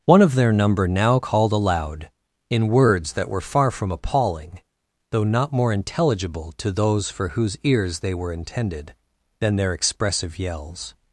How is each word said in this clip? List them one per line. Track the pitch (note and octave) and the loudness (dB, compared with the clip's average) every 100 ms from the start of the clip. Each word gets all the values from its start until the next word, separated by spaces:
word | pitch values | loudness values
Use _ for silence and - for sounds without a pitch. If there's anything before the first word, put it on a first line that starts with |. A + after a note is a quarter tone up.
One | - F#3 | 8 8
of | F#3+ | 8
their | B2+ A#2+ | 4 4
number | G#2 G#2 G2+ F2+ | 4 4 2 2
now | F#2 A2 B2+ | 2 2 2
called | - A2 A2 | 2 0 2
aloud, | G#2 G2+ F2 D2+ D#2 D#2+ _ _ _ _ | 2 0 0 -4 -10 -14 _ _ _ _
in | A#2 A2 | 0 2
words | A#2+ C3 F#2 D#2+ | 4 4 4 -2
that | - - | -6 -4
were | F#2+ | -6
far | - C#3+ C3+ | -2 0 0
from | - G2 | -2 -6
appalling, | E2+ - C#3+ A2+ D#2+ D2+ F#2 _ _ _ _ _ | -4 -2 0 0 -4 -12 -18 _ _ _ _ _
though | A2+ | -2
not | G#2+ A2+ C#3 | 2 0 0
more | C3 A#2+ | 0 0
intelligible | G2+ - - E3 G#2 F#2 D#2+ D#2 - | 0 -4 0 0 0 -4 -8 -12 -6
to | G#2+ | -4
those | G2 G#2+ G#2 G2 | 0 0 0 -2
for | - F#2 | -6 -4
whose | A#2 A2+ - | -2 -2 -2
ears | D3 B2 F#2 E2+ | 0 0 0 -4
they | G2 | -6
were | F2+ F2 | -4 -6
intended, | E2+ E2 - A2 D#2 D2+ - _ _ _ _ | -8 -8 -4 -4 -6 -12 -20 _ _ _ _
than | A2 G2+ | 0 2
their | F#2+ | 0
expressive | E2+ - - G#2 - F2 D#2+ | 0 -4 -2 -4 -2 -6 -6
yells. | F#2 E2 D#2+ E2 - _ _ | -8 -8 -12 -14 -16 _ _